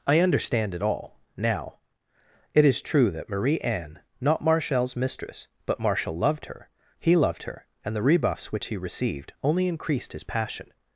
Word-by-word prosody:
I 145 +3 +6
understand 120 - +2
it 90 - -6
all, 105 0 -2 0.2
now. - - -1 0.8
It 150 0 +7
is 135 -2 +5
true 130 -8 +3
that 80 - -9
Marie 115 +11 +1
Anne 85 -9 -4 0.2
not 150 +5 +2
Martial's 140 -6 +2
mistress, 130 +1 -4 0.2
but - - -1
Martial 80 - 0
loved 150 - 0
her. - - -14 0.3
He 170 - +5
loved 160 - +2
her, - - -10 0.2
and 110 +1 -4
the 105 - -1
rebuffs 160 +7 +2
which - - -3
he - - -4
received 70 -1 -3
only 175 +6 +2
increased 160 -6 -2
his - - -8
passion. 110 -1 -4
130 Hz, 170 wpm, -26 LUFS, 105-155 Hz, 0.8 s, It